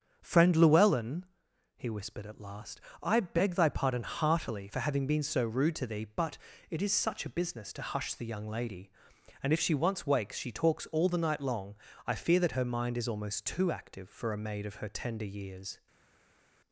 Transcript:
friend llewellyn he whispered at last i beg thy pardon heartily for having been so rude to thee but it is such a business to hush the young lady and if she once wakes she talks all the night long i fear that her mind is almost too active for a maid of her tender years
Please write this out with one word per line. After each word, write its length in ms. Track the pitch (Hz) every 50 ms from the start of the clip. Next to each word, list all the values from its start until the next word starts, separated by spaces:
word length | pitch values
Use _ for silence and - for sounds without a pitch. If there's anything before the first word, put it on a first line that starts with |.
| _ _ _ _ -
friend 320 | - - 170 170 180 170
llewellyn 680 | 165 165 156 147 165 202 208 156 120 107 113 143 175 185 _ _ _ _ _ _ _ _ _ _
he 100 | _ -
whispered 380 | 120 110 104 95 - _ - 101
at 160 | 104 107 -
last 400 | 104 101 101 104 104 - - - - - - - -
i 160 | 165 202 240
beg 340 | 196 175 - 165 185 196 175
thy 160 | 196 170 151
pardon 320 | - - - 131 127 123
heartily 680 | 117 - - - 160 151 165 165 - - 113 101 98
for 140 | 101 - 131
having 280 | 117 147 135 139 135
been 160 | 131 151 151 143
so 220 | - - 139 120
rude 300 | 113 110 127 139 170 160
to 120 | - 135
thee 180 | 107 110 104 110
but 320 | 104 _ - 165 156 - - - - - - - _
it 120 | 175 151
is 120 | 190 202 -
such 320 | - - 220 208 - -
a 100 | 131 -
business 380 | 165 180 175 - 117 104 - -
to 80 | -
hush 340 | 117 - - 139 - - -
the 100 | - 123
young 220 | 110 113 104 107
lady 460 | 107 107 117 123 113 104 90 98 _ _ _ - - - _ _ - - - -
and 80 | 139
if 80 | 151 -
she 160 | - - 160
once 320 | 135 143 185 196 - -
wakes 300 | 143 143 123 104 101 -
she 160 | - - 127 110
talks 340 | - - 165 156 - - - -
all 160 | 156 170 180
the 80 | 170
night 240 | 170 165 156 156 -
long 340 | 143 131 123 104 98 101 104 - - - - - -
i 80 | - 113
fear 240 | - - - 170 180
that 160 | 175 170 -
her 100 | 135 127
mind 320 | 123 120 120 120 123 120
is 120 | 120 113 117
almost 360 | 110 104 104 104 - - _
too 280 | - - - 190 180 120
active 360 | 92 - - - 98 92 -
for 220 | - - - 113
a 60 | 107
maid 280 | 104 107 107 104 104 101
of 120 | 104 -
her 100 | - -
tender 380 | 101 _ - - 123 117 107 107
years 560 | 98 98 101 98 95 95 92 95 - - - _ _ _ _ _ _ _ _ _ _ _ _ _ _ _ _ _ _